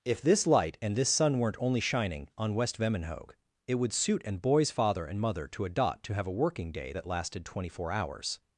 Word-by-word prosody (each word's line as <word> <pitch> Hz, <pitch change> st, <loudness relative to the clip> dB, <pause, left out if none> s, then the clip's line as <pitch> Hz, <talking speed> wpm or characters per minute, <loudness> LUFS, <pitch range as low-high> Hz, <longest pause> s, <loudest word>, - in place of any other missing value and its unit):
If 120 Hz, -2 st, -1 dB
this 190 Hz, -, +5 dB
light 155 Hz, -3 st, +4 dB
and 105 Hz, -2 st, -2 dB
this 135 Hz, +1 st, +3 dB
sun 145 Hz, 0 st, +5 dB
weren't 115 Hz, -3 st, 0 dB
only 125 Hz, -1 st, +1 dB
shining 95 Hz, -, -1 dB
on 110 Hz, -1 st, -2 dB
West 120 Hz, +1 st, -1 dB
Vemmenhög! 90 Hz, -9 st, -3 dB, 0.3 s
It 125 Hz, -, +1 dB
would 125 Hz, -3 st, 0 dB
suit 210 Hz, -3 st, +2 dB
an 105 Hz, -2 st, -4 dB
boy's 145 Hz, +9 st, +4 dB
father 100 Hz, -5 st, +1 dB
and 100 Hz, +6 st, -6 dB
mother 115 Hz, -1 st, -2 dB
to -, -, -6 dB
a 95 Hz, -, -4 dB
dot 90 Hz, -, 0 dB
to 105 Hz, -, -6 dB
have 100 Hz, -1 st, -2 dB
a 95 Hz, -, -5 dB
working 105 Hz, -, -1 dB
day -, -, -8 dB
that -, -, -8 dB
lasted 85 Hz, +1 st, -5 dB
twenty 90 Hz, +1 st, -7 dB
four 85 Hz, -, -7 dB
hours. -, -, -3 dB
110 Hz, 230 wpm, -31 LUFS, 95-130 Hz, 0.3 s, this